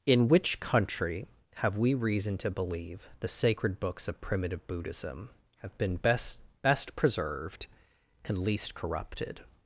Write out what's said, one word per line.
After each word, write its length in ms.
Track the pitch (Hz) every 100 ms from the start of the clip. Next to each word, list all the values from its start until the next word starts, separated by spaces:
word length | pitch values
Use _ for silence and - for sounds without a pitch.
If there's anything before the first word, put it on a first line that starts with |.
| -
In 200 | 123 120
which 320 | 139 - -
country 680 | - 120 98 - 85 85 127 - _ -
have 200 | 104 101
we 160 | 123
reason 420 | 135 113 104 101 98
to 100 | 104
believe 580 | 95 92 85 85 87 - -
the 80 | -
sacred 520 | - 120 110 104 92
books 280 | 92 - -
of 120 | -
primitive 460 | - 98 90 87
Buddhism 640 | - 87 80 - 80 69 110 - _ _
have 180 | 101 -
been 200 | 98 90
best 420 | 117 120 - - - _
best 320 | 131 139 -
preserved 720 | - 143 101 76 69 82 - - - _ _ _ _
and 120 | - 98
least 360 | 95 104 -
corrupted? 680 | - 85 82 - - - - - _